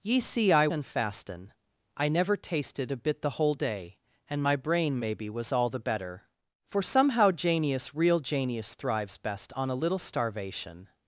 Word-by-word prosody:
Ye 240 +5 +3
see 225 -4 +2
I 150 -1 +7
and 150 -3 -3
fastin'; 100 -5 -5 0.4
I 145 +1 +1
never 180 +6 +3
tasted 145 -7 -4
a 135 - -2
bit 150 +5 -2
the 145 - 0
whole 150 +1 +2
day, 100 -9 -5 0.3
and 145 0 -2
my 140 0 +4
brain, 150 -1 +1
maybe, 110 -2 -4
was 120 +4 -5
all 120 -1 +3
the 130 - -5
better; 100 -6 -4 0.4
for 200 -1 0
somehow 245 -3 +5
janius, 155 -6 0
real 170 +2 +4
janius, 125 -6 -3
thrives 105 -2 -3
best 100 -2 -7
on 135 0 -2
a 130 - -1
little 165 +8 0
starvation. 95 - -5
140 Hz, 175 wpm, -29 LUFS, 110-165 Hz, 0.4 s, I